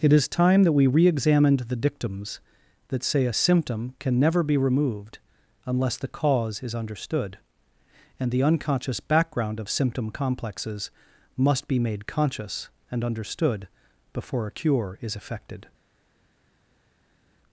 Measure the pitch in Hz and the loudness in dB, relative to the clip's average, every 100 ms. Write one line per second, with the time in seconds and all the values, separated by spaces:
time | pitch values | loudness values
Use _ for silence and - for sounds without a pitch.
0 | 151 147 - - 175 190 185 147 135 143 | 6 4 2 2 4 6 6 6 4 6
1 | 175 151 151 147 147 135 117 120 139 _ | 4 4 2 4 4 4 0 -2 -2 _
2 | 110 98 101 - _ _ _ _ _ 127 | -6 -6 -10 -14 _ _ _ _ _ -6
3 | - 143 123 - - 180 - 110 123 - | -2 0 0 0 2 2 2 -6 -6 -6
4 | 135 123 147 175 151 147 131 131 147 104 | 0 2 2 2 0 2 2 2 0 -4
5 | 104 - _ _ _ _ - 127 135 - | -10 -20 _ _ _ _ -4 -2 -2 -4
6 | 131 - 151 131 113 104 123 117 110 107 | -8 -2 0 2 0 -6 -6 -6 -6 -8
7 | - 156 101 95 _ _ _ _ _ _ | -4 -4 -4 -10 _ _ _ _ _ _
8 | _ _ 127 123 143 165 - 135 - 120 | _ _ -2 2 2 2 0 -2 -2 -8
9 | _ 156 165 - 107 107 104 - 131 120 | _ 0 2 -2 -4 -6 -6 -2 -2 -2
10 | 110 - 135 123 110 - 110 104 - _ | -6 -4 -4 -4 -6 -8 -8 -8 -10 _
11 | _ _ _ - 139 131 - 127 117 107 | _ _ _ 0 2 0 0 -2 0 -4
12 | - - 147 - 104 - - _ _ 123 | -6 -2 -2 -2 -10 -10 -14 _ _ -4
13 | 120 113 107 - 156 104 95 _ _ _ | -4 -4 -8 -2 0 0 -8 _ _ _
14 | _ - - 127 107 - 160 135 98 95 | _ -12 -6 -6 -4 -2 0 0 -2 -8
15 | 113 101 - 110 - 101 - _ _ _ | -10 -10 -10 -12 -10 -16 -16 _ _ _
16 | _ _ _ _ _ _ _ _ _ _ | _ _ _ _ _ _ _ _ _ _
17 | _ _ _ _ _ | _ _ _ _ _